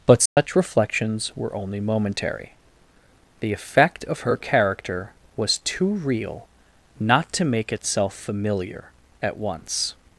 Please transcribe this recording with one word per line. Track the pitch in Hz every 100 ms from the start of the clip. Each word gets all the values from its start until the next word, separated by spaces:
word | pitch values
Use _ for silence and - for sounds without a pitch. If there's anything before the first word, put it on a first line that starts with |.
| -
But | 120
such | - - - 190
reflections | 180 - 107 - 110 107 - -
were | 113
only | 104 95 101
momentary; | 104 110 104 95 85 - - - _ _ _ _ _ _ _ _
the | 113
effect | 101 - - 160 -
of | - 147
her | - 101
character | - 131 101 95 - 90 98 _ _
was | - 104 -
too | - - 185 208
real | 143 113 98 80 - _ _ _ _ -
not | 107 131 -
to | -
make | 165 113 107
itself | 107 - - 98
familiar | - - 101 104 98 92 - - _ _ _
at | 104 -
once. | 104 82 - - - - _